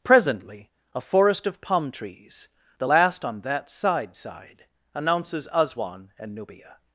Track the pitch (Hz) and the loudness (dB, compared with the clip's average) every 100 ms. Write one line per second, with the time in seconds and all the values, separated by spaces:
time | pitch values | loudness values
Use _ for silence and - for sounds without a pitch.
0 | - 254 165 107 95 104 104 _ _ 127 | 8 6 6 -4 -8 -20 -20 _ _ -10
1 | - 190 202 196 196 175 - 185 143 - | 2 4 4 2 -4 -8 -2 -2 -2 -8
2 | 104 95 - - - _ _ _ 131 156 | -12 -12 -12 -10 -10 _ _ _ 2 4
3 | 180 175 127 107 120 143 - - 202 170 | 4 0 -6 -8 -6 -6 -6 -2 -2 -2
4 | 104 - 110 160 - _ _ _ _ 147 | -6 -10 -12 -14 -20 _ _ _ _ -6
5 | 156 175 170 160 139 170 156 120 95 92 | -2 -2 -2 -6 -4 0 0 -2 -8 -10
6 | 95 _ 110 104 104 92 - - _ | -20 _ -12 -12 -14 -18 -20 -20 _